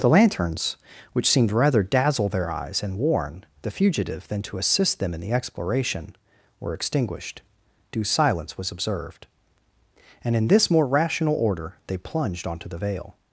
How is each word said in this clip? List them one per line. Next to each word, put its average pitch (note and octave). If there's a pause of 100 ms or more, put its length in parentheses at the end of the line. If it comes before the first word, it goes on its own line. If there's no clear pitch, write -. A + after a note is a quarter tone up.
The B2
lanterns, C#3+ (360)
which -
seemed A#2
rather A#2+
dazzle B2+
their F#2
eyes D2
and F#2+
warn F#2+ (160)
the -
fugitive A#2
than G#2
to -
assist -
them F2
in E2
the F#2+
exploration, G#2+ (440)
were F#2+
extinguished, - (480)
due A2
silence G#2
was F#2+
observed; F2 (960)
and A#2
in A2
this G#3
more D#3+
rational D3+
order F2 (100)
they F#2+
plunged G2
onto E2+
the F2
vale. G2 (160)